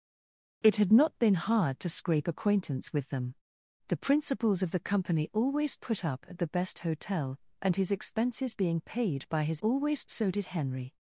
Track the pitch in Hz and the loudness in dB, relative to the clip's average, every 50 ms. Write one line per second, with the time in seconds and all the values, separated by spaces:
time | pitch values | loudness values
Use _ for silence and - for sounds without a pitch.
0 | _ _ _ _ _ _ _ _ _ _ _ _ - 220 208 - 208 180 214 240 | _ _ _ _ _ _ _ _ _ _ _ _ 4 4 6 6 4 6 8 6
1 | 302 320 _ _ 233 214 196 165 - 196 226 226 175 139 135 _ - 175 - - | 6 4 _ _ 2 2 2 2 2 0 2 2 2 2 0 _ -2 -2 -2 0
2 | - - 160 151 - - 156 - - 208 208 202 - - 135 127 - - - 147 | 0 0 0 0 0 -2 -6 -2 0 0 0 0 0 -2 -4 -4 -4 -2 -2 -4
3 | 135 - 135 131 123 123 127 _ _ _ _ _ _ _ _ _ _ - 196 - | -2 -2 -4 -4 -4 -6 -8 _ _ _ _ _ _ _ _ _ _ -4 -4 -2
4 | - - 277 302 - - 262 - 233 220 196 175 190 165 - 175 _ - 202 196 | 2 2 2 2 2 -2 -2 0 2 0 2 2 0 -2 -2 -4 _ 0 0 0
5 | 185 - 170 156 151 - - 214 233 277 277 294 302 294 - - - - 226 - | 2 2 0 0 0 0 0 0 0 0 0 0 0 -2 -2 -6 -4 -4 -4 -2
6 | - 156 131 - - - 180 - 175 151 - 180 185 - - - - 170 160 - | -2 -4 -4 -4 -8 -16 -6 -4 -4 -2 0 -2 -2 -2 -6 -4 -4 -4 -4 -4
7 | - - 202 170 139 131 135 - - - _ _ - 190 175 190 190 175 202 190 | -4 -2 -2 -2 -2 -2 -6 -8 -14 -20 _ _ -2 -2 0 0 0 0 -2 -2
8 | - - - 220 240 247 233 - 269 247 - - 190 170 165 165 _ - - 240 | -2 -4 -2 -2 -2 -2 -2 -4 -4 -6 -2 -2 0 0 0 -2 _ -6 -4 -2
9 | 247 190 143 139 - _ - 156 151 151 165 151 - 220 254 277 285 294 302 285 | -2 0 -2 -2 -4 _ -2 -2 0 -2 -2 0 0 0 0 0 0 -2 -2 -2
10 | - - - - 226 196 180 208 196 - - 170 143 131 127 131 123 127 _ _ | -2 -4 -2 0 0 0 0 -2 -6 -4 -4 -2 -2 -2 -4 -6 -8 -10 _ _
11 | _ | _